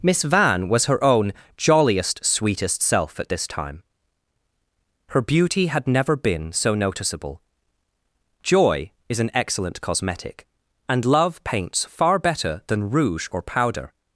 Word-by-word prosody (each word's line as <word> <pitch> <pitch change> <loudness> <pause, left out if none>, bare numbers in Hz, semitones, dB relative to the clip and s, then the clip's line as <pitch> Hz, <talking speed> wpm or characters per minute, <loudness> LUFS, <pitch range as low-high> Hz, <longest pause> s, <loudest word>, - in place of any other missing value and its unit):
Miss 180 0 +3
Van 95 - +3
was 115 +3 +3
her 135 -2 0
own 115 -7 +4 0.3
jolliest, 145 - +3
sweetest 105 -3 +1
self - - +1
at - - -7
this - - -3
time. 75 +3 -9 1.2
Her 135 - +1
beauty 175 - +2
had 150 -5 -3
never 130 +4 +2
been 80 - -3
so 110 +3 +1
noticeable: 95 -8 -4 1.0
joy - - +2 0.2
is 120 -1 -3
an 115 0 0
excellent 100 -8 -2
cosmetic, - - -5 0.4
and 125 -2 0
love 160 +6 +2
paints 95 -7 -2
far 195 - +2
better 160 - -2
than 105 -2 -2
rouge 140 - 0
or 90 - -5
powder. 120 +6 -3
120 Hz, 135 wpm, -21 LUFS, 95-150 Hz, 1.2 s, own